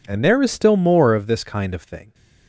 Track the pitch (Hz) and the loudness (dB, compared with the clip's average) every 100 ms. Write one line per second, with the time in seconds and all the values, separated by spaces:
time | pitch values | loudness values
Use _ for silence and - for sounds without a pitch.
0 | - 104 143 262 262 - 214 208 175 175 | -8 -2 0 2 0 0 2 2 2 4
1 | 127 110 101 113 - 104 95 87 _ - | 4 2 -2 -6 -4 -8 -6 -8 _ -20
2 | 107 _ _ _ | -20 _ _ _